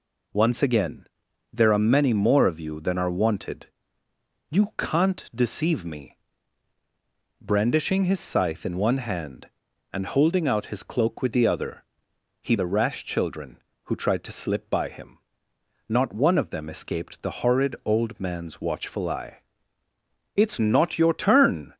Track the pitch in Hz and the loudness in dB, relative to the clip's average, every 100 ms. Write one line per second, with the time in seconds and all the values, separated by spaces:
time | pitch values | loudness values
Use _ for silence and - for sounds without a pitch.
0 | _ _ _ 101 113 123 135 117 85 64 | _ _ _ 2 2 2 2 2 0 -6
1 | - _ _ _ _ 113 113 104 107 135 | -20 _ _ _ _ 2 4 6 4 4
2 | 139 107 107 139 107 80 78 78 82 90 | 4 2 4 4 4 0 -8 -4 -2 0
3 | 90 90 110 104 - 76 - _ _ _ | -2 2 0 0 -6 -10 -14 _ _ _
4 | _ _ _ _ _ 160 208 - - 160 | _ _ _ _ _ 0 0 -2 -2 0
5 | 190 185 - 117 120 - 165 139 85 76 | 0 -2 -10 -2 0 0 0 -2 -4 -10
6 | 67 _ _ _ _ _ _ _ _ _ | -12 _ _ _ _ _ _ _ _ _
7 | _ _ _ _ 101 101 110 151 - 190 | _ _ _ _ 0 2 2 0 0 0
8 | 185 190 - 107 90 80 95 90 107 135 | 0 0 0 0 0 -2 -4 0 0 0
9 | 113 90 76 64 - _ _ _ _ 95 | -2 -4 -6 -12 -20 _ _ _ _ -8
10 | 92 135 156 180 156 107 - 101 - - | -2 2 2 2 0 -2 -2 -10 -4 0
11 | 113 - 127 123 110 85 67 - _ _ | 0 0 -2 2 2 2 -4 -8 _ _
12 | _ _ _ _ - 110 90 101 127 - | _ _ _ _ -2 0 2 0 0 -4
13 | - - 87 78 67 60 _ _ - 107 | -6 -2 -2 -4 -14 -16 _ _ -6 -2
14 | - 95 - - - 101 _ 92 73 - | 0 -2 -4 -8 -4 -4 _ -4 -4 -8
15 | - - _ _ _ _ _ _ - 117 | -18 -20 _ _ _ _ _ _ -2 0
16 | 131 107 147 180 98 82 78 78 - 85 | 0 2 2 2 -2 -6 -6 -8 -6 -6
17 | - - 95 - 123 127 139 123 - 110 | -6 -8 -8 -2 0 2 0 -2 -2 0
18 | 117 107 95 87 85 - 85 76 - 104 | -2 -4 -4 -4 -8 -6 -4 -4 -6 -4
19 | 90 71 58 - _ _ _ _ _ _ | -4 -4 -8 -16 _ _ _ _ _ _
20 | _ _ _ - 208 - 107 123 165 - | _ _ _ 0 0 2 2 4 2 2
21 | 165 165 - 254 226 82 71 | 2 2 4 6 6 2 -8